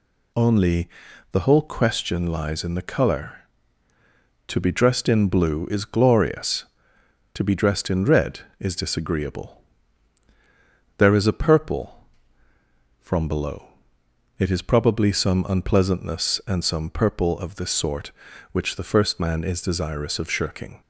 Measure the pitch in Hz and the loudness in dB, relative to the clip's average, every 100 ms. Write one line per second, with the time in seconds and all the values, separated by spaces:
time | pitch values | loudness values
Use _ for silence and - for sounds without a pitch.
0 | _ _ _ - 117 110 90 85 85 - | _ _ _ 0 4 4 4 2 -2 -10
1 | - - _ 95 127 151 151 - 117 - | -20 -20 _ -2 4 4 2 -2 0 0
2 | - 87 85 80 76 78 87 87 - - | -4 -2 -2 -2 -4 -4 -4 -6 -6 0
3 | 123 71 80 - _ _ _ _ _ _ | 0 0 -6 -18 _ _ _ _ _ _
4 | _ _ _ _ - - 90 87 123 123 | _ _ _ _ -6 -2 -2 2 2 2
5 | - 110 101 92 82 76 85 101 107 113 | 0 2 2 2 0 -2 -4 -6 -4 2
6 | 127 113 78 - - - - _ _ _ | 4 4 2 -2 -8 -8 -10 _ _ _
7 | _ _ _ - 98 92 104 90 - 92 | _ _ _ -6 -2 2 0 0 -2 0
8 | 101 147 73 - - _ 98 85 - - | 4 2 2 -8 -20 _ -6 -6 -6 -6
9 | 80 80 71 50 50 - _ _ _ _ | -2 -4 -4 -10 -16 -20 _ _ _ _
10 | _ _ _ _ _ _ _ _ _ - | _ _ _ _ _ _ _ _ _ 2
11 | 101 104 104 - - 156 - 71 - - | 4 6 2 0 4 4 2 -6 -8 -16
12 | _ _ _ _ _ _ _ _ _ _ | _ _ _ _ _ _ _ _ _ _
13 | - 87 78 76 73 - - _ _ _ | -4 -2 0 -2 -4 -8 -16 _ _ _
14 | _ _ _ _ 92 92 - 117 117 107 | _ _ _ _ 0 0 2 2 4 2
15 | 104 95 101 92 90 95 - 101 92 87 | 0 2 0 0 0 -2 2 2 2 -2
16 | 92 80 - - - 92 - 82 78 - | -4 -6 -4 -6 -4 -4 -2 -4 -6 -2
17 | 107 - 87 85 87 92 90 - 78 71 | -2 0 -2 0 -6 -8 -6 -4 -4 -6
18 | - _ - - - 92 - - 90 107 | -10 _ -20 -20 -6 -4 -4 -8 0 2
19 | 98 - 85 82 82 87 - 85 78 76 | 2 -2 -2 -2 -2 -4 -4 -4 -4 -6
20 | 73 - 80 - 78 - - - | -6 -6 -6 -4 -6 -8 -14 -14